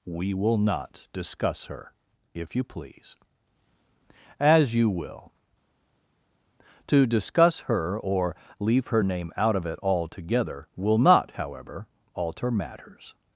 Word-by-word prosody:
"We 90 +3 -4
will 110 +4 +1
not 105 -2 -2
discuss - - -4
her, - - -13 0.4
if 85 +3 -10
you 130 - 0
please." 80 - -15 1.2
"As 150 -3 +6
you 115 -1 +3
will. 90 -4 -8 1.5
To 140 -2 +5
discuss 160 - +3
her 105 -3 -2
or 95 -3 -2 0.2
leave 115 +5 +1
her 110 -3 +2
name 90 -3 -3
out 110 -1 +2
of 90 -3 -3
it 80 - -6
altogether 90 - -2
will 110 +4 +1
not, 125 - +6
however, - - -10 0.3
alter 90 +8 -4
matters." 100 -7 -7
105 Hz, 120 wpm, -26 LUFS, 90-115 Hz, 1.5 s, As